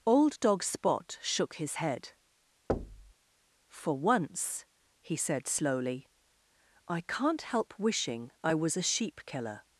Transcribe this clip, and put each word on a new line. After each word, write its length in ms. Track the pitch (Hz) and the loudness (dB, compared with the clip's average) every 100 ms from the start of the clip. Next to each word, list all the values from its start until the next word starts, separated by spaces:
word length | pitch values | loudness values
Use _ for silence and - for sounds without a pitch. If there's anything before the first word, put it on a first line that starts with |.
Old 340 | - 262 302 - | 6 6 6 4
dog 240 | 226 196 | 2 2
Spot 560 | - - 180 139 - - | 0 0 2 2 -2 -8
shook 340 | - - 175 | -4 -2 -2
his 200 | - 151 | -2 -6
head. 380 | - 160 123 - _ _ _ _ _ _ - - - - _ _ _ _ _ _ | -2 -4 -4 -8 _ _ _ _ _ _ -4 -4 -16 -20 _ _ _ _ _ _
"For 280 | - 170 135 | -6 -4 0
once," 680 | 175 247 151 - - - - _ _ _ | 4 2 2 -4 -6 -6 -12 _ _ _
he 140 | - | -8
said 320 | 156 - 139 - | -4 -2 -2 -2
slowly, 640 | - 151 131 127 127 - _ _ _ _ _ _ _ - | -2 0 0 -2 -4 -10 _ _ _ _ _ _ _ -6
"I 120 | 170 | -6
can't 400 | - - 285 320 | -4 0 0 0
help 380 | - 233 - - | 0 -2 -2 -2
wishing 540 | 214 - - 117 117 _ | 0 0 -4 -6 -10 _
I 120 | 160 | 0
was 200 | 160 165 | 2 2
a 80 | 185 | 0
sheep 380 | 175 - 214 - | 0 0 -2 -6
killer." 380 | - 139 113 104 _ | -10 -6 -6 -8 _